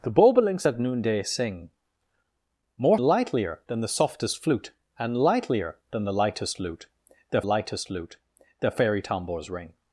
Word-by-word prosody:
The 125 - -3
bobolinks 210 - +6
at 120 - +2
noonday 115 -4 0
sing 95 -7 -4 1.1
More - - +5
lightlier - - +1
than 120 -1 -3
the 110 - -2
softest - - -1
flute, - - 0 0.3
And 120 +1 -3
lightlier 130 - +1
than 110 -3 -3
the 100 - -2
lightest 105 +1 -1
lute 85 -3 -8 0.4
Their - - +2
lightest 105 0 -2
lute 85 -3 -9 0.4
Their - - +1
fairy 105 -2 +1
tambours 90 -3 -5
ring. 85 -2 -10
105 Hz, 145 wpm, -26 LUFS, 95-120 Hz, 1.1 s, bobolinks